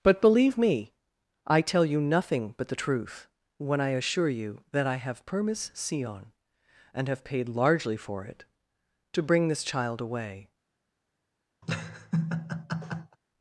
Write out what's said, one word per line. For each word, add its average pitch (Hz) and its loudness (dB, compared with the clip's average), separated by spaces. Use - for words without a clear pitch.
But 190 6
believe 247 6
me, 170 2
I 156 6
tell 170 2
you 151 0
nothing 143 0
but - -6
the - -2
truth 120 -4
when 143 -2
I 139 0
assure 143 0
you 110 -6
that 139 0
I 131 0
have 127 -8
permis 208 -4
sion, 113 -6
and 131 -4
have 135 -4
paid 123 -4
largely 120 2
for 98 -10
it, - -18
to 180 0
bring 170 4
this 156 -2
child 120 -4
away. 110 -8